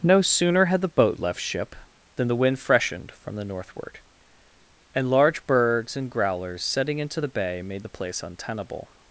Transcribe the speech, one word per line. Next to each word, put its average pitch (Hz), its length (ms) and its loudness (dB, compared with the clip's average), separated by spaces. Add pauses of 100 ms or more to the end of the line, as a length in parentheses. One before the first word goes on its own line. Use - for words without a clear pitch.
No 185 180 6
sooner 180 440 4
had 180 160 2
the 190 60 -2
boat 117 320 4
left 87 200 -2
ship - 360 -6 (400)
than 123 120 0
the 120 80 2
wind 131 240 2
freshened - 520 0 (120)
from 101 120 -10
the 104 100 -6
northward, - 540 -12 (960)
and 131 160 0
large 143 340 4
bergs 117 500 2
and 131 140 -6
growlers, 92 540 -2
setting 147 340 -2
into 147 240 -6
the 147 80 -4
bay, 90 340 -4
made 98 220 -8
the 104 80 -14
place - 320 -8
untenable. 95 680 -10 (200)